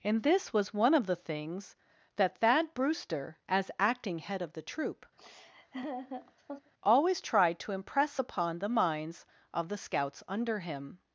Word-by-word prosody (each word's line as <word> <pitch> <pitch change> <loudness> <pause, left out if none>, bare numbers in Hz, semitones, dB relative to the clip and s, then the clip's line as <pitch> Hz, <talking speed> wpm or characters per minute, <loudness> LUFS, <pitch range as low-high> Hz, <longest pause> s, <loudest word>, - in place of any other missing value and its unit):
And 215 +2 +1
this 365 +6 +3
was 210 -3 +1
one 235 +9 +5
of 280 -8 +4
the 185 -1 +1
things 165 +3 -7 0.4
that 195 -3 +2
Thad 305 +8 +5
Brewster, 175 - -2
as 190 0 +1
acting 205 -4 +1
head 195 +3 -5
of 170 -2 -6
the 160 - -8
troop, 310 - -5 1.8
always 290 - +5
tried 175 -6 +4
to - - -6
impress 275 +9 0
upon 175 -10 -2
the 200 +3 -2
minds 165 -8 0 0.3
of 170 0 -2
the 205 - -4
scouts 140 -7 -3
under 220 +2 -2
him. 150 -2 -8
195 Hz, 150 wpm, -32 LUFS, 170-240 Hz, 1.8 s, one